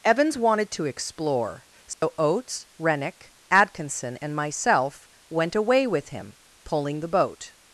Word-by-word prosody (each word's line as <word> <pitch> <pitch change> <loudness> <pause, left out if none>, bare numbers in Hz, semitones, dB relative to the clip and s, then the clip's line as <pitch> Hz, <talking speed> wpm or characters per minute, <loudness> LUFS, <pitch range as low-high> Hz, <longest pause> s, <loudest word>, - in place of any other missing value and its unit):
Evans 290 +7 +5
wanted 220 -4 +2
to 165 - -3
explore, 145 -2 -4 0.2
so 160 - -3
Oates, 160 - 0
Rennick, 160 +1 -2 0.2
Atkinson 160 - +3
and 150 0 -6
myself 150 -2 +1 0.2
went 165 +1 -1
away 250 +5 +4
with 145 - -2
him 100 +2 -13 0.3
pulling 150 -1 -3
the 170 - -5
boat. - - 0
160 Hz, 130 wpm, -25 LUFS, 145-215 Hz, 0.3 s, Evans